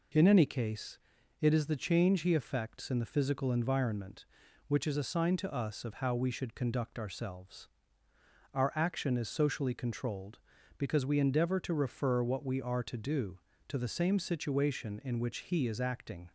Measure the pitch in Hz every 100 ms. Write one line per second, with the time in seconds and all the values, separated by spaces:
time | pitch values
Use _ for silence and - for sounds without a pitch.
0 | _ 156 180 208 143 131 110 110 - -
1 | _ _ _ _ 151 156 147 147 - 170
2 | 180 190 180 160 - 127 113 - - 123
3 | 117 147 135 135 131 120 117 135 123 104
4 | 95 - - _ - _ _ 143 156 143
5 | 135 170 170 185 190 139 110 - 117 -
6 | 131 123 127 - 117 - 123 120 113 -
7 | 104 - 107 92 92 - - _ _ _
8 | _ _ _ _ _ 135 135 156 170 -
9 | 143 123 113 - 151 - 131 120 120 110
10 | 120 98 98 - _ _ _ _ 139 151
11 | 131 147 139 139 165 185 - 156 135 -
12 | 135 123 120 131 139 131 123 123 - 117
13 | 113 151 101 87 _ _ - 131 120 -
14 | 175 196 - 165 - 139 147 131 110 104
15 | 135 117 120 - - 180 120 107 127 123
16 | - 90 87